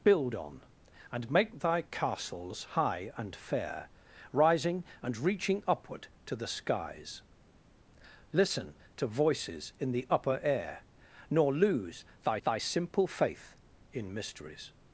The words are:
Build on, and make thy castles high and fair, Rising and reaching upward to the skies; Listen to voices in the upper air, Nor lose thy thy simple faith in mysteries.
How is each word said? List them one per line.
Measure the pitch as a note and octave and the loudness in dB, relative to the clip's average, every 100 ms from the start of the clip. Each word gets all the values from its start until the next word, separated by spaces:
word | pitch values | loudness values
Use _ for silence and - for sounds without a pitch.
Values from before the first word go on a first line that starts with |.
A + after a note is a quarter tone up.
Build | G#3 F#3 B2+ | 8 6 4
on, | G#2+ D2+ C2+ - - - - - | -2 -6 -12 -20 -20 -20 -20 -8
and | B2 A#2 | -8 2
make | D#3+ A3 D#3 | 2 2 0
thy | E3+ E3+ | 0 0
castles | - - C#3 G2+ - F2+ F2+ - - | -2 -2 -2 -2 -6 -8 -8 -10 -4
high | - C#3 F2+ G2 - | 0 0 0 -6 -6
and | G#2 | -8
fair, | F#2 - C3+ F2 D#2 C#2 - - - - | -8 -4 -4 -2 -8 -12 -20 -20 -20 -4
Rising | C3 D#3 E3 D#3+ F3+ - - | 4 6 6 2 -2 -8 -8
and | B2 A2 | -6 0
reaching | D#3 G#3 - C#3 - | 0 0 0 0 2
upward | E3 - - - - | 0 -2 -14 -14 -18
to | - | -8
the | A#2 A2+ | -6 -4
skies; | - - G#2+ D#2 D#2 D2+ - - - - - - - - - - - - | -6 0 0 -2 -10 -14 -16 -18 -20 -20 -20 -20 -20 -20 -20 -20 -20 0
Listen | D#3 F#3+ - D2 - - | 2 2 0 -6 -14 -20
to | - B2 | -4 -2
voices | A2+ D#3 C#3+ - D#2+ - - | 4 4 2 -4 -8 -12 -6
in | C3 | -2
the | B2 - | -2 2
upper | D#3+ - C3 | 2 2 0
air, | D3+ B2+ D#2+ - - - - - - | 0 0 -4 -12 -18 -20 -20 -20 0
Nor | D3+ C#3+ | 2 4
lose | C#3 G#3 C#3+ F2+ - - - | 4 4 2 -2 -12 -18 -4
thy | - G#2+ | -2 0
thy | - A2 | 0 0
simple | - E3+ F3 - F#3+ | 0 -2 0 0 0
faith | - B2+ - - - - - - | 2 0 0 -16 -20 -20 -20 -10
in | B2+ G2 | -8 -6
mysteries. | G#2 - - D2+ D2 - - - | -6 -8 -10 -14 -14 -18 -18 -20